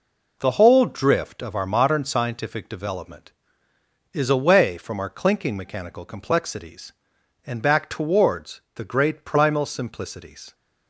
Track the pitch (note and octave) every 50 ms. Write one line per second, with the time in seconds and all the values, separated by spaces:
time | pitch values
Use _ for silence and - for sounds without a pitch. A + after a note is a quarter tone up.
0 | _ _ _ _ _ _ _ _ - C3 - - G#3 A#3 B3+ C4 B3 D3 - -
1 | C3+ C#3 B2 F2+ D2+ - - - - A2 G2 G#2 F#2+ F#2+ G2+ A#2 B2+ C#3+ D#3 D3+
2 | C3+ - - B2 A#2+ A#2+ A2+ - - G#2 - A2+ F#2 _ A2+ F2+ F#2+ G2+ F#2+ F2+
3 | E2+ - D2+ D#2 _ - _ _ _ _ _ _ _ _ _ _ _ _ _ _
4 | _ _ _ D#3+ C3+ A#2 C#3 C3 C3 E3 F#3+ G3+ C#3+ G2 F2 E2 - - A2 G2+
5 | G2 F#2+ _ - - F#3 G#3 - - C#3+ G#2 F#2+ F#2 - - G2 F2 F2 - F#2+
6 | F2 - - G2 - - E3 E3+ - - - - E2 E2 F2+ F2+ - - _ _
7 | _ _ _ _ _ _ _ _ _ - B2 A2+ A2 C#3+ D3+ D3+ - _ - -
8 | D#3 D3+ F3 G#3 G3 B2+ F2+ E2+ D2+ - - - _ _ _ - A2+ - - B2+
9 | C#3+ D#3 D3+ - _ - - D3 D3+ D3+ D3+ D3 D3 - - - B2+ A2+ - -
10 | - - - - E2+ D#2 D2+ - - - _ _ _ _ _ _ _